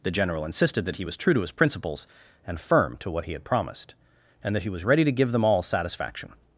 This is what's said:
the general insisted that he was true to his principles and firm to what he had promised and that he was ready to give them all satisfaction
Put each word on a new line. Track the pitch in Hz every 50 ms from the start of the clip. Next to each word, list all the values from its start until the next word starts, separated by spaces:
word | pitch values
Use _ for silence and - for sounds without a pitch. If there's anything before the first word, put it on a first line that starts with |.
| -
the | 98
general | 85 101 98 90 82 78 76
insisted | 82 90 - 175 160 - - 90
that | 90 85
he | - 92
was | 80 -
true | - - 185 165
to | 120
his | 90 82
principles | - - 165 147 - 90 - 82 73 71 - _ - - - - _ _ _
and | - 87 85
firm | - - 175 156 95 65 60
to | - - 98
what | 80 82 78
he | 85 80
had | 71 69
promised | - 127 117 87 62 - - - - - _ _ _ _ _ _ _ _ _ -
and | 104 104
that | 104 87
he | 104
was | 92 87 85
ready | 110 139 160 160
to | 147
give | 127 120 135 123 117
them | 117 110
all | 110 104 90
satisfaction | 90 - - 101 87 87 - - 69 55 - - - 50 - _ _ _ _